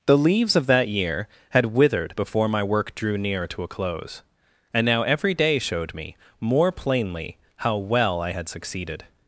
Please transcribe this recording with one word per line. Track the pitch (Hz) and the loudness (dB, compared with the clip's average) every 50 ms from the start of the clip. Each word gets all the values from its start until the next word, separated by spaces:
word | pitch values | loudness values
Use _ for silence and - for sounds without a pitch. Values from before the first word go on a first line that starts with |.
| _ | _
The | - 143 | 6 4
leaves | 143 147 165 190 220 240 214 - | 6 6 4 2 2 2 2 2
of | 175 131 | 2 4
that | 131 127 127 123 | 4 4 4 2
year | 104 104 101 92 85 76 82 107 _ - _ _ _ | 0 -2 -2 -2 -2 -2 -4 -6 _ -14 _ _ _
had | - 127 120 | 2 2 2
withered | 113 110 123 143 143 123 90 82 76 - | 4 6 6 6 6 6 0 -2 -4 -4
before | - 98 - - 110 110 110 | -6 -6 -2 0 0 0 2
my | 107 104 | 0 -2
work | 101 98 104 107 104 - - | 0 0 0 0 -2 -4 -8
drew | - 110 107 104 | -6 -4 -2 -2
near | 101 101 101 98 92 87 | -2 -2 -2 -2 -4 -4
to | 82 - - | -6 -6 -8
a | 90 87 | -8 -8
close, | - - 95 90 85 - - - - - _ _ _ _ _ _ _ _ _ _ | -6 -4 -4 -4 -4 -6 -8 -12 -16 -18 _ _ _ _ _ _ _ _ _ _
and | - 117 113 | 0 0 2
now | 120 117 117 | 2 2 2
every | 110 123 143 151 - 196 | 2 0 0 0 0 -2
day | 185 156 156 160 151 127 | 0 2 2 2 2 0
showed | - - - 85 82 80 - | -2 -2 -4 -4 -4 -6 -8
me | 82 78 78 - _ - - _ _ | -12 -12 -12 -16 _ -20 -20 _ _
more | 113 113 123 143 170 185 | -2 0 2 4 2 2
plainly | 175 - - 135 131 127 110 95 87 82 80 - - _ _ _ _ | 0 -2 -2 -2 0 0 -2 -4 -6 -8 -8 -10 -12 _ _ _ _
how | - - 120 107 | -4 -2 -2 -2
well | 104 98 98 117 123 117 101 90 85 | -2 -2 0 2 2 2 2 0 -2
I | 85 87 | -4 -4
had | 90 90 82 - | -4 -6 -8 -8
succeeded. | - 85 - - - 92 90 80 78 76 - - _ _ _ | -12 -12 -12 -10 -8 -8 -8 -8 -10 -12 -14 -20 _ _ _